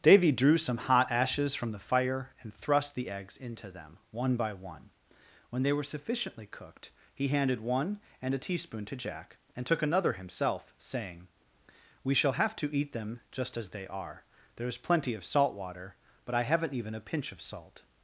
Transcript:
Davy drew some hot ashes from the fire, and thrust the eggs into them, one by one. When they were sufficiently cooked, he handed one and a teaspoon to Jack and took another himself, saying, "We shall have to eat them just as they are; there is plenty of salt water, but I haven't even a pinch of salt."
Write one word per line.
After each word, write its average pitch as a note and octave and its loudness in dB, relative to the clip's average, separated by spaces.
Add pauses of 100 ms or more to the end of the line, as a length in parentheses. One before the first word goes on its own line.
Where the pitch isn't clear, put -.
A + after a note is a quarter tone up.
Davy F3 10
drew C#3 6
some B2 0
hot B2 4
ashes C3+ 0
from A#2 -4
the G2+ -8
fire, B2+ 0 (100)
and G#2+ -12
thrust C#3+ 2
the B2+ -4
eggs G2 -10
into A#2 -10
them, E2+ -14 (120)
one B2 0
by A2 -2
one. F2+ -12 (640)
When B2+ -2
they C#3 2
were C#3+ 0
sufficiently - -6
cooked, - -16 (240)
he C#3 -2
handed C3 2
one C3+ -2 (200)
and C3 -2
a C3+ -2
teaspoon B2 -6
to C#3 -8
Jack E2 -10 (180)
and B2 -6
took D#3+ 0
another D#3 2
himself, F#2 -4
saying, F2+ -8 (760)
"We C3+ 2
shall C#3 4
have F#3 0
to D3 -4
eat C#3+ -2
them A2+ -6 (120)
just - -4
as G#2+ -6
they G2 -8
are; F2 -8 (320)
there A#2+ -4
is A#2+ -6
plenty A#2+ 0
of G2+ -6
salt C#3+ 4
water, F#2 -10 (260)
but A#2+ -4
I A#2+ 2
haven't D#3 2
even A2 -4
a A2 -6
pinch - -4
of - -14
salt." F2+ -12 (220)